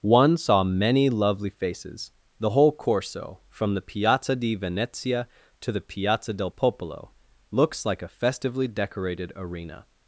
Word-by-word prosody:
One 125 +9 +7
saw 100 - +4
many 110 +9 +3
lovely 105 -3 +1
faces.... 95 -3 -7 0.3
The 110 -1 +1
whole 145 +6 +7
Corso, 150 - -3
from 105 -2 -2
the 95 - -3
Piazza 130 +8 +1
di 115 -3 -1
Venezia 115 +6 -3 0.3
to - - -4
the - - -3
Piazza 105 +2 -2
del 100 -2 -3
Popolo, - - -3 0.4
looks - - +1
like - - -2
a - - -8
festively 130 +1 -2
decorated 95 -4 -5
arena. 85 -3 -11
110 Hz, 145 wpm, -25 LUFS, 95-125 Hz, 0.4 s, One